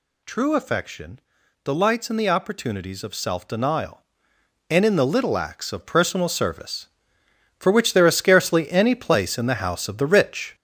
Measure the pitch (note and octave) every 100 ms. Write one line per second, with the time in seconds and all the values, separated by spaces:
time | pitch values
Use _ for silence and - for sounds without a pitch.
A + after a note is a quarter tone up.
0 | _ _ - - C#4+ D#4 - G#2+ - -
1 | D#2 A#2 _ _ _ _ - C#3+ G#3 A#3
2 | - A3 G#3 F3 F#3+ G#3 B2 G2 F#2 F#2+
3 | G#2 - G#2+ F2+ - A2+ C3 D#3 G2 -
4 | _ _ _ _ _ _ _ E3 G#3+ F#3
5 | B2+ A3+ B3 G2 D#2 - - F#2+ - E3
6 | F3 F#3 F3 - G2 - - - - _
7 | _ _ _ _ _ _ F#3 A3+ A3+ F#3
8 | E3+ D#3+ - F#3 - E3 D#3+ F3+ A3+ A#3+
9 | - G#2+ F#2 - A#2+ A#2 F#2 F2 - G#2
10 | C#3 G3 - - - _